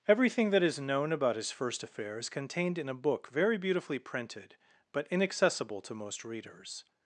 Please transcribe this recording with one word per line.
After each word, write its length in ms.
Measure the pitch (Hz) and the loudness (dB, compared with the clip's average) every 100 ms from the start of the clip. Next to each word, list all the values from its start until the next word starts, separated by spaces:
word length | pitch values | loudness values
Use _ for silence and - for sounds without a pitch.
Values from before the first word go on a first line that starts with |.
| - | 6
Everything 420 | 214 247 247 214 | 6 6 4 4
that 140 | 196 | 6
is 160 | 175 139 | 4 2
known 320 | 135 139 151 | 0 0 2
about 240 | 160 131 | 2 2
his 160 | 110 104 | 2 -4
first 320 | - 123 - | -4 -4 -4
affair 340 | 110 - 104 110 | -10 -8 -8 -6
is 100 | 123 | -6
contained 520 | 147 139 175 180 170 | -6 -4 -2 -2 -2
in 100 | 135 | -4
a 40 | |
book 360 | 131 143 120 - | -2 0 0 -2
very 240 | 131 202 | 0 2
beautifully 440 | 226 185 180 - 131 | 2 0 -2 -2 -6
printed, 560 | - 131 117 107 98 - _ _ _ | -4 -6 -6 -12 -16 -20 _ _ _
but 140 | 139 147 | -6 0
inaccessible 680 | 180 190 - 180 - 110 101 | 0 0 4 2 4 -6 -6
to 140 | - | -8
most 300 | 110 104 - | -10 -8 -10
readers. 600 | 117 113 101 87 95 - - _ | -8 -10 -12 -18 -14 -16 -16 _